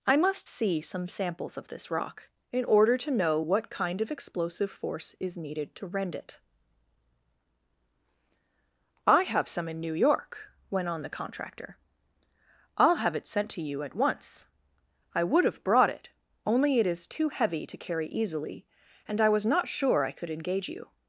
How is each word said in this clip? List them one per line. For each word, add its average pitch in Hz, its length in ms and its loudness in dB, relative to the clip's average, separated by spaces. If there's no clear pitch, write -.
I 269 100 4
must 381 320 0
see 180 340 0
some 180 280 -4
samples 170 480 -4
of - 120 -10
this - 220 -10
rock - 380 -6
in 247 120 0
order 220 320 6
to 294 140 -4
know 165 300 2
what 175 320 2
kind 180 300 -2
of 220 100 -2
explosive 185 600 -4
force - 480 -6
is 180 200 -6
needed 147 380 -6
to 190 100 -10
rend 196 280 -4
it." - 240 -12
"I 302 160 6
have 208 260 0
some 165 220 -4
in 160 100 -6
New 160 140 -4
York," - 560 0
went 180 200 -2
on 165 140 -4
the 143 120 -8
contractor. - 640 -10
"I'll 302 200 6
have 214 180 0
it - 120 -4
sent 208 240 -2
to - 100 -6
you 143 220 -4
at 143 120 -10
once. - 520 -2
I 175 80 2
would 277 220 2
have - 180 -2
brought 220 260 6
it, - 200 -8
only 262 340 4
it 208 80 4
is 175 200 -2
too 311 220 -2
heavy 165 360 -2
to - 120 -12
carry 160 300 -4
easily, 170 600 -4
and 208 140 -2
I 214 80 6
was 208 180 4
not 294 220 2
sure 202 340 2
I - 80 -2
could 165 200 -8
engage 175 380 -4
you." - 220 -10